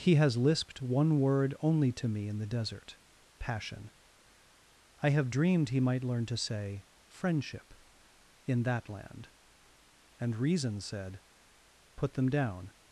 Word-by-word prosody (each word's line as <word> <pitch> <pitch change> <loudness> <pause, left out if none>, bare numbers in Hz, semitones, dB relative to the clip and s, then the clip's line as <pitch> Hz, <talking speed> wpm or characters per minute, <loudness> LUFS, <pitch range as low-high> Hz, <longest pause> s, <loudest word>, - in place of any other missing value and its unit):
He 180 -2 +7
has 145 -5 +6
lisped 145 +5 +2
one 140 +4 +3
word 135 0 +3
only 155 -4 +4
to 120 - -4
me 105 -2 -3
in 105 0 -5
the 110 - -5
desert,' 110 -3 -6 0.4
Passion!' - - -7 1.1
I 145 - +6
have 145 -3 +3
dreamed 155 +4 +3
he 130 0 +1
might 130 0 +1
learn 120 -2 -1
to 120 - -4
say 100 -4 -4 0.2
Friendship' 165 -9 -3 0.7
in 125 -3 +1
that 120 -2 -1
land." 100 -2 -14 0.9
And 120 -2 -2
Reason 130 - 0
said," 95 -1 -9 0.8
Put 145 - -3
them 130 -1 +2
down 110 -9 -2
125 Hz, 140 wpm, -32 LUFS, 110-145 Hz, 1.1 s, He